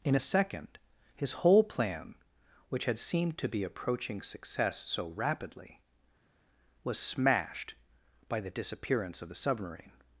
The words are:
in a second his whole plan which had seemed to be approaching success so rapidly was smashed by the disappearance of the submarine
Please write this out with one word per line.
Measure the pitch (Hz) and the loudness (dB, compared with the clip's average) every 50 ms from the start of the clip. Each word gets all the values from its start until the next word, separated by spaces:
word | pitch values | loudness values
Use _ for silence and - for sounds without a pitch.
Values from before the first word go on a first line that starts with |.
| _ | _
in | 147 135 | 4 4
a | 135 | 4
second | - - - 190 190 - - 82 73 - _ - _ _ _ _ _ _ _ | 4 4 4 2 2 2 -4 -10 -10 -12 _ -20 _ _ _ _ _ _ _
his | - 147 127 - - | -4 -2 -2 -2 4
whole | - 175 190 220 214 | 8 10 10 10 8
plan | 214 - - 117 98 85 78 - 95 - _ _ _ _ _ _ _ - - _ _ | 6 0 -2 -2 -2 -2 -8 -10 -14 -18 _ _ _ _ _ _ _ -20 -20 _ _
which | - 123 - | -4 -2 0
had | 127 110 - | 0 0 0
seemed | - - - 170 175 175 160 | 0 0 0 0 0 0 -2
to | - - | -2 -4
be | 117 - 104 95 | -2 -2 -2 -4
approaching | 90 - - - - 123 120 - - 110 98 | -4 -6 -4 -2 -2 -2 -2 -4 -6 -8 -6
success | - - - - - - - - 117 98 - | -6 -8 -10 -8 -6 -4 -2 0 0 0 2
so | 104 - - - - 90 82 | 0 0 0 -2 -2 -4 -6
rapidly | 82 98 113 143 156 - - - - - - - - _ _ _ _ _ _ _ _ _ _ _ _ _ _ _ _ _ _ _ _ _ _ | -6 -2 -2 -2 -2 -4 -8 -12 -12 -16 -18 -18 -20 _ _ _ _ _ _ _ _ _ _ _ _ _ _ _ _ _ _ _ _ _ _
was | 131 110 - | -2 0 0
smashed | - - - 131 131 135 127 98 80 - - - - - - _ _ _ _ _ _ _ _ _ - _ | 0 0 0 2 4 4 4 2 0 -6 -12 -12 -12 -14 -14 _ _ _ _ _ _ _ _ _ -8 _
by | 117 110 | -4 -4
the | 98 92 | -4 -4
disappearance | - - 98 - - - - - 135 117 98 87 85 - | -6 -4 -4 -4 -6 -8 -2 -2 0 0 0 -4 -6 -8
of | 90 85 | -8 -6
the | 92 | -6
submarine | - - 143 131 107 98 87 82 82 - - - - - _ _ _ | -2 0 0 0 -2 -4 -10 -10 -14 -16 -20 -20 -20 -20 _ _ _